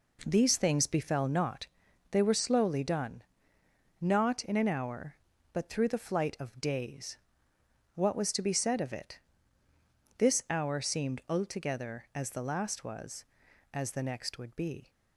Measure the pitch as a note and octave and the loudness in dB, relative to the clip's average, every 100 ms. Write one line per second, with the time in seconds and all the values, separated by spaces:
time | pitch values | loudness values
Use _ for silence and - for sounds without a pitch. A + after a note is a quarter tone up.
0 | _ - D#3 F#3+ B3 - F3 D3 - D#3+ | _ -10 2 4 6 4 4 4 2 0
1 | - D3 C3+ D#3 D3 G#2 - _ _ _ | 2 0 2 2 0 -4 -16 _ _ _
2 | _ G3+ G3+ A3 - B3 G#3 C#3 C3+ E3 | _ 2 4 2 2 4 4 2 0 0
3 | A#2+ A#2 - _ _ _ _ _ _ _ | -2 -8 -20 _ _ _ _ _ _ _
4 | F3 G3+ A3+ B3 - G#3 A3 D3 B2 A#2+ | 2 4 4 0 0 2 2 2 -2 -6
5 | D3 - _ _ _ F3 E3+ - A3+ A#3 | -10 -14 _ _ _ -6 -4 0 2 0
6 | - F3+ D#3 - B2+ B2+ D3 C#3 A#2+ - | -2 0 0 -2 -10 -4 -2 -2 -4 -10
7 | - - _ _ _ _ _ _ _ - | -14 -14 _ _ _ _ _ _ _ 0
8 | G3 - G#3 - F#3+ F#3 A#3 B3 C3+ G#2 | 0 2 -2 0 0 2 2 0 -2 -6
9 | - - _ _ _ _ _ _ _ _ | -10 -20 _ _ _ _ _ _ _ _
10 | _ - A#3+ - - E3 D3 C#3+ - D#3+ | _ 2 4 4 -2 -2 0 -2 -2 -2
11 | C3+ C3 - E3+ G3 F#3+ D3+ B2+ A#2+ A#2 | -2 -4 -2 -2 -2 -4 -4 -4 -6 -10
12 | - C#3 C3 C3+ B2+ D#3+ G#3 - B2 A2 | -10 -8 -6 -4 -4 -4 -4 -6 -8 -10
13 | A2+ - - _ _ _ _ C#3+ C3+ C#3 | -10 -14 -16 _ _ _ _ -6 -4 -4
14 | C3 B2 - - A#2+ - E3 C#3 - _ | -4 -4 -8 -10 -12 -6 -6 -6 -14 _
15 | _ | _